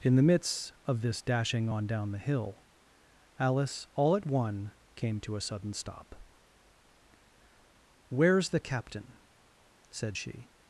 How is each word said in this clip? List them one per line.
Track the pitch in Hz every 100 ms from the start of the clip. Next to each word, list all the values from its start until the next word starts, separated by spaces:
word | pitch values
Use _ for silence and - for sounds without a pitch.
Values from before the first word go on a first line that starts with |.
In | 131
the | 127
midst | 151 175 - - - - -
of | 120
this | 120 110
dashing | - 120 113 117 113
on | 110
down | 104 113 104
the | 101
hill, | 135 139 98 - _ _ _ _ _ _ _ -
Alice | 131 131 139 - -
all | - 147
at | 196
one | 165 135 110 101 104 - _
came | - 117 107
to | - 107
a |
sudden | - 104 104
stop. | 101 - 87 - - - _ _ _ _ _ _ _ _ _ _ _ _ _ _ _ _ _ _
"Where's | 127 170 190 175
the | -
Captain?" | - 127 - 104 - - _ _ _ _ _ _ _
said | - 110 95
she. | - - 123 _